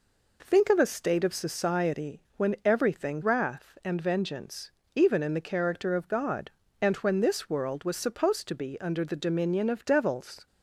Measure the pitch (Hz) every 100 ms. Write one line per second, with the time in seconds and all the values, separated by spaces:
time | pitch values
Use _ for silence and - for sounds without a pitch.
0 | _ _ _ _ - 381 415 381 247 -
1 | 170 175 180 - 160 - 175 175 175 143
2 | 151 147 _ - 202 202 208 233 247 -
3 | 143 151 202 247 156 131 - - 190 175
4 | 170 185 190 135 - - - _ _ -
5 | 359 202 151 160 - 185 175 175 190 180
6 | - 220 277 131 - _ _ _ 202 196
7 | 208 190 233 403 - 151 131 143 175 170
8 | 247 - 339 427 - 143 135 139 180 165
9 | 160 151 170 170 175 180 220 233 - 294
10 | 214 127 - - _ _